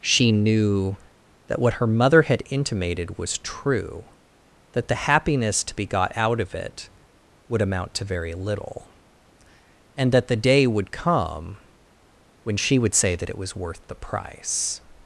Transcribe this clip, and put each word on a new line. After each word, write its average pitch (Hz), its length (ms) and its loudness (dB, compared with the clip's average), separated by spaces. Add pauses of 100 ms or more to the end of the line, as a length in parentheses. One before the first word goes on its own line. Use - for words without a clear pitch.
She - 300 4
knew 104 640 4 (500)
that - 120 -4
what 120 160 2
her 120 120 0
mother 127 360 6
had 120 260 0
intimated 90 680 -4
was 90 200 -6
true, - 680 -4 (680)
that 120 140 -2
the 120 80 0
happiness 143 720 0
to - 100 -10
be 104 100 -4
got 95 320 -2
out 113 240 0
of 98 140 -6
it - 340 -12 (580)
would 113 140 -2
amount 95 340 -2
to 113 100 -6
very 87 280 -6
little, - 560 -8 (1040)
and 131 160 2
that 123 160 4
the 123 80 0
day 131 300 4
would 107 260 0
come 87 680 -2 (840)
when 104 140 -4
she 135 220 2
would 113 160 2
say 92 200 2
that 87 140 -6
it - 80 -10
was 95 180 -10
worth 87 320 -10
the - 80 -12
price. - 880 -6 (240)